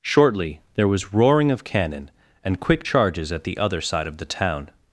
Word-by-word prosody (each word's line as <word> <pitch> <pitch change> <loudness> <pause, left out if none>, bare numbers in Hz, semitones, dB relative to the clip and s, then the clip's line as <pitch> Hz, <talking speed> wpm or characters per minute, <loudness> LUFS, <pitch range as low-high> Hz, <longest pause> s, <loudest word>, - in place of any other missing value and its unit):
Shortly 95 - +3
there 105 -1 +2
was 100 0 -2
roaring 140 +6 +5
of 130 - -3
cannon 75 -9 -3 0.3
and 95 -1 -3
quick 165 -1 +1
charges 85 - +1
at - - -6
the - - -7
other - - -1
side 80 - -2
of 75 -1 -11
the - - -10
town. 70 0 -3
95 Hz, 195 wpm, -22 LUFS, 80-125 Hz, 0.3 s, roaring